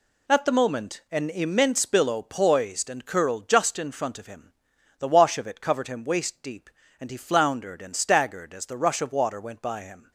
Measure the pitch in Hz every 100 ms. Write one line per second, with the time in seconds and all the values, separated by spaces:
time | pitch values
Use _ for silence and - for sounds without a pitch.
0 | _ _ - 277 285 254 240 131 104 -
1 | _ 156 151 185 160 196 269 240 - 196
2 | 131 113 - - 190 143 107 92 - 127
3 | - 185 147 113 101 226 - - 151 -
4 | 139 110 107 90 _ _ _ _ _ _
5 | 135 165 165 - 107 - - 135 127 123
6 | 117 175 - _ 143 104 _ _ _ _
7 | 127 127 - 170 151 131 101 87 92 92
8 | - 170 127 95 82 92 - 123 165 -
9 | 139 139 120 104 113 113 120 113 95 95
10 | _